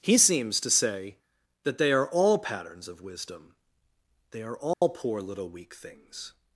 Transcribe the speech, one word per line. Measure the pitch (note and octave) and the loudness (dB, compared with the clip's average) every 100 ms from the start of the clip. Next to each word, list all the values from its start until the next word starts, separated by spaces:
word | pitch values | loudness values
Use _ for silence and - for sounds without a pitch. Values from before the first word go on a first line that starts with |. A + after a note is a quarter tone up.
He | - A#3 | 6 6
seems | - D#3+ A2+ G2+ | 6 4 0 -2
to | A#2+ | 2
say | - A#2 G2 G2 - _ _ _ _ | 2 2 -4 -10 -16 _ _ _ _
that | C#3+ C3 | -6 0
they | D3 | 2
are | C3+ C#3 | 4 2
all | E3+ G3 G#3 | 4 4 4
patterns | - G2+ E2 F2 F2 | 0 -8 -8 -14 -16
of | E2 | -14
wisdom. | F#2+ F2 - F2 D#2 _ _ _ _ _ _ _ _ | -14 -12 -12 -14 -18 _ _ _ _ _ _ _ _
They | A#2 | -12
are | A2+ A#2+ | -10 -6
all | D3 F3 E3+ | -4 2 2
poor | - B2 G#2+ | 2 -4 -2
little | F#2+ G2 F2+ | -4 -8 -8
weak | F2 F2 | -10 -16
things. | - - - _ - - _ _ | -18 -18 -18 _ -14 -14 _ _